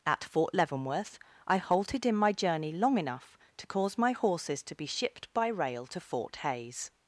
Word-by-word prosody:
At 150 - +2
Fort 160 +2 +1
Leavenworth 145 +2 0 0.3
I 185 - +5
halted 195 +8 +1
in 235 -3 +4
my 210 0 +5
journey 165 -6 0
long 245 +10 +3
enough 130 - -5 0.2
to - - -12
cause 195 +2 -1
my 245 +1 +5
horses 175 - 0
to - - -11
be 155 - -7
shipped 245 - -3
by 230 0 +2
rail 130 - -2
to 180 - -8
Fort - - -6
Hays. 120 0 -4
180 Hz, 185 wpm, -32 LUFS, 145-210 Hz, 0.3 s, I